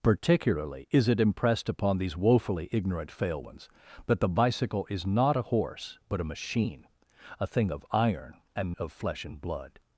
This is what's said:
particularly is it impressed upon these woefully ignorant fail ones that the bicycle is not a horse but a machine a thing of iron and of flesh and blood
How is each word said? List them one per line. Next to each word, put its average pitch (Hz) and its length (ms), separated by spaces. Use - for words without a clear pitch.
particularly 80 880
is 127 160
it 117 120
impressed 113 500
upon 98 280
these 90 200
woefully 98 540
ignorant 90 400
fail 82 300
ones - 280
that 117 140
the 101 100
bicycle 110 600
is 92 160
not 123 300
a 123 80
horse - 540
but 95 120
a 85 40
machine 78 640
a 98 60
thing 107 260
of 73 200
iron 107 420
and 90 220
of 85 140
flesh - 320
and 69 160
blood 73 400